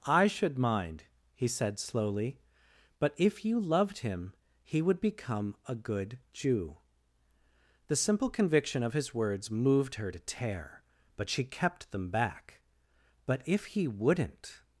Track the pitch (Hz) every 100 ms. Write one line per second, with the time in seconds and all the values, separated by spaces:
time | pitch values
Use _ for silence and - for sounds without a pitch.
0 | - 160 202 - 180 131 123 107 85 78
1 | - _ _ _ 123 - 107 104 - 120
2 | 107 101 113 143 _ _ _ _ _ _
3 | 147 - 196 - 214 233 185 165 202 -
4 | 117 90 90 - _ _ _ 156 170 185
5 | 214 - - 107 101 - - 120 107 101
6 | 98 123 _ - 135 117 80 78 _ _
7 | _ _ _ _ _ _ _ _ _ 147
8 | - 208 262 - 190 151 - 135 117 147
9 | 131 117 110 101 104 110 131 139 135 107
10 | 101 87 - - 120 92 73 - _ _
11 | _ - 104 - 131 - 175 - - 101
12 | 90 107 117 - - - _ _ _ _
13 | _ _ - 131 - 202 - 214 160 101
14 | 117 180 90 - - - _ _